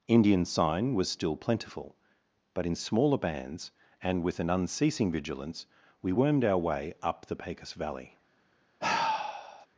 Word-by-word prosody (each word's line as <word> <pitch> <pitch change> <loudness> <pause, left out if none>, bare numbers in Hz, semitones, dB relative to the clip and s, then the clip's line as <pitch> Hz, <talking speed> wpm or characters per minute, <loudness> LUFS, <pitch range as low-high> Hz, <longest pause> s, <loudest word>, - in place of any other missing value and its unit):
Indian 105 -6 +7
sign 90 - +1
was 90 - +2
still 75 - -1
plentiful, 115 +4 -4 0.6
but 90 - -3
in 85 -1 0
smaller 135 - +3
bands, 70 - -5 0.3
and 90 -2 0
with 90 +1 -2
an 85 -2 -1
unceasing 95 - +1
vigilance 80 0 -6 0.4
we 95 - -1
wormed 135 +4 +4
our 95 -4 +4
way 85 -2 -2
up - - -3
the - - -5
Pecos - - -10
valley. 65 -6 -8
90 Hz, 135 wpm, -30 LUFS, 80-115 Hz, 0.6 s, Indian